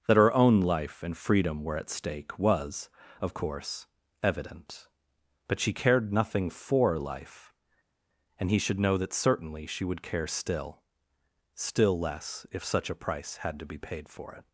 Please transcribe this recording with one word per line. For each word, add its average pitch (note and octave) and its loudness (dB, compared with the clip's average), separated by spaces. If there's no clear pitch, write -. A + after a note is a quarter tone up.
That G#2+ 8
her A2 8
own B2 8
life E2 0
and E2+ -6
freedom F2 2
were D#2 -4
at - -8
stake, - -8
was, D#2+ 0
of F2+ -4
course, - -8
evident, D#2 -6
but - -2
she G2+ -2
cared B2 2
nothing G2+ 0
for A#2+ 0
life, C#2+ -10
and F#2+ 0
he G#2 4
should G2 -2
know G2 4
that F#2 -4
certainly D#2 -2
she - -6
would F2+ -4
care D#2+ -4
still D2 -6
still G2 2
less - -8
if - -8
such - -2
a E2+ -6
price - -8
had D2+ -6
to D#2 -10
be D2 -10
paid D2 -10
for - -14
it. - -20